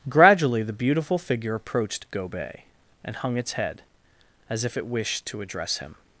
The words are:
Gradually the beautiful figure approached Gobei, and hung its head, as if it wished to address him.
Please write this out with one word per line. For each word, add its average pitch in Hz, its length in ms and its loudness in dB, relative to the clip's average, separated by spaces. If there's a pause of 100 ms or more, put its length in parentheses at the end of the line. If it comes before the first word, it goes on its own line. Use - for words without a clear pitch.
Gradually 151 540 8
the 107 100 -4
beautiful 147 460 0
figure 113 340 -2
approached - 560 -4
Gobei, 90 520 -6 (440)
and 113 120 -8
hung 123 200 -2
its 123 160 -6
head, 90 300 -4 (680)
as 113 160 -2
if 120 100 -4
it 107 120 -4
wished 117 400 -4
to 107 140 -8
address 92 360 -6
him. 73 180 -12 (240)